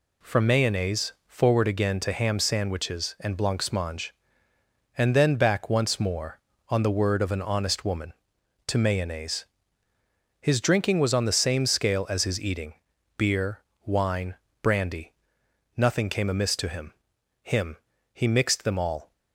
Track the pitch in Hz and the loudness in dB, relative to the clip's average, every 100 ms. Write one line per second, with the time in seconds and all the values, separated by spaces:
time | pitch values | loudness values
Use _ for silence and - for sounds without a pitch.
0 | _ _ - 123 110 131 127 95 92 104 | _ _ 0 2 4 4 4 2 0 -2
1 | - _ _ - 127 117 107 101 101 95 | -6 _ _ 2 4 4 2 2 0 0
2 | - 92 113 107 - 110 101 92 - 85 | -4 -2 -2 0 0 0 -2 -4 -6 -6
3 | 80 - 104 92 101 95 - 101 85 85 | -8 -6 -6 -2 0 0 -2 -4 -4 -8
4 | - _ _ _ _ _ _ _ _ - | -12 _ _ _ _ _ _ _ _ -2
5 | 120 131 151 135 120 101 - 110 110 - | 2 4 4 4 2 2 0 0 0 0
6 | 101 85 80 - _ _ _ 113 110 101 | -2 -2 -8 -14 _ _ _ 0 2 2
7 | 104 101 98 98 92 101 98 - 104 85 | 2 2 0 -2 0 -2 0 -2 -2 -4
8 | 80 - _ _ _ _ - 120 110 101 | -8 -16 _ _ _ _ -4 0 2 0
9 | 85 80 80 - - _ _ _ _ _ | -4 -8 -8 -10 -10 _ _ _ _ _
10 | _ _ _ _ - 131 - 190 190 185 | _ _ _ _ 0 2 4 2 2 2
11 | 131 123 113 - 127 131 131 - 107 95 | 2 2 2 0 0 0 0 0 2 0
12 | 95 95 92 92 104 85 76 - _ _ | -2 -2 -2 -4 -4 -6 -8 -14 _ _
13 | _ - 104 98 95 107 _ _ - 98 | _ -2 0 0 -2 -8 _ _ -2 0
14 | 95 92 90 - _ _ 110 101 92 82 | 0 -2 -6 -12 _ _ 0 0 0 -6
15 | 80 _ _ _ _ _ _ - 120 - | -12 _ _ _ _ _ _ 0 0 2
16 | 104 - 101 95 98 - 92 85 76 _ | -4 -2 -2 0 -2 -2 -4 -8 -12 _
17 | _ _ _ _ - 120 85 76 _ _ | _ _ _ _ -2 -2 -2 -10 _ _
18 | _ - 120 117 127 - 110 95 87 78 | _ -2 2 2 2 -2 -2 -2 -2 -4
19 | - _ _ | -10 _ _